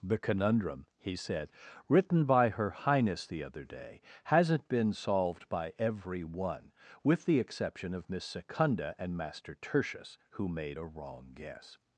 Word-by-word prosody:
"The 110 Hz, +4 st, +1 dB
conundrum," 100 Hz, -, +1 dB
he 95 Hz, -, -6 dB
said, -, -, -5 dB, 0.4 s
"written 170 Hz, 0 st, +6 dB
by 125 Hz, -3 st, +7 dB
Her 105 Hz, -1 st, -2 dB
Highness, 125 Hz, -, +2 dB
the -, -, -7 dB
other -, -, -11 dB
day, -, -, -15 dB, 0.2 s
hasn't 160 Hz, -1 st, +4 dB
been 115 Hz, -4 st, +2 dB
solved 90 Hz, -5 st, -1 dB
by 80 Hz, -1 st, -4 dB
every 100 Hz, -6 st, -3 dB
one, 90 Hz, +4 st, -6 dB, 0.3 s
with 155 Hz, +3 st, +4 dB
the 160 Hz, -6 st, +5 dB
exception 95 Hz, -5 st, -5 dB
of 90 Hz, -2 st, -8 dB
Miss 90 Hz, -1 st, -5 dB
Secunda -, -, -1 dB
and 90 Hz, -1 st, -5 dB
master 80 Hz, -3 st, -8 dB
Tertius, -, -, -2 dB
who 100 Hz, -, -4 dB
made 80 Hz, -3 st, -6 dB
a 80 Hz, -, -8 dB
wrong 70 Hz, -5 st, -13 dB
guess. -, -, -14 dB
95 Hz, 155 wpm, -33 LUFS, 85-120 Hz, 0.4 s, by